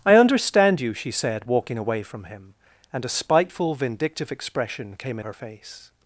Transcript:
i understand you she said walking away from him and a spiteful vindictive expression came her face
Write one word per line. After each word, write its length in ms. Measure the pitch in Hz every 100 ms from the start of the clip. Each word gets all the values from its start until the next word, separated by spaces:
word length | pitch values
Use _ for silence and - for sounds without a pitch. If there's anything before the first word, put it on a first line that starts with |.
i 120 | 196
understand 640 | 220 240 269 - 208 196 175
you 120 | 120
she 180 | 104 127
said 340 | - 131 110
walking 320 | 120 123 - 117
away 240 | 107 113
from 240 | 101 113
him 300 | 90 104 95 _ _ _ _
and 140 | 131
a 40 | 123
spiteful 680 | - - 156 180 - 170
vindictive 560 | 139 131 110 156 - 156
expression 640 | 139 - - 113 - 107
came 240 | 95 131 113
her 140 | 107
face 600 | 98 113 107 - - - _